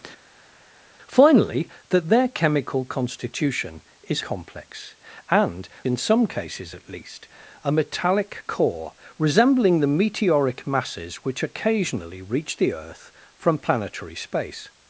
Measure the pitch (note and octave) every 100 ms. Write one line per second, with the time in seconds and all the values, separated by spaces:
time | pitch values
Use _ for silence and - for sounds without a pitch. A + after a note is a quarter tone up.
0 | - - _ - - - - - - -
1 | - - D4 C4 F#2 A2+ - - _ F3+
2 | D#3+ A#3 B3+ - D#3+ D3 C3 C3+ B2+ C#3+
3 | B2 - A#2+ - D3 B2 E2+ D#2+ _ _
4 | - D3 - F#2+ F2 D#2+ - - - -
5 | - - - F#3+ F3 F2 F#2+ - C3 B2
6 | - A3+ A#3 - E2 - F2 - - F2+
7 | - - - - - - D3 D3+ D3+ -
8 | F3+ G3 G3+ - - - D3 E2+ D#2+ -
9 | - - D#3 D3 B3+ C4 G3+ E3+ C#3+ D3+
10 | G#3+ - G3 D3 C#3 B2 - C3+ - -
11 | F2 - C3+ B2+ D3 - A3 A3 F3 G#2+
12 | E2+ F#2 F#2 B2+ D#3+ - D#3 E2 D#2+ -
13 | - - - _ F3 D#3 - B2 G2 -
14 | E2 E2+ - E3+ F2+ - - _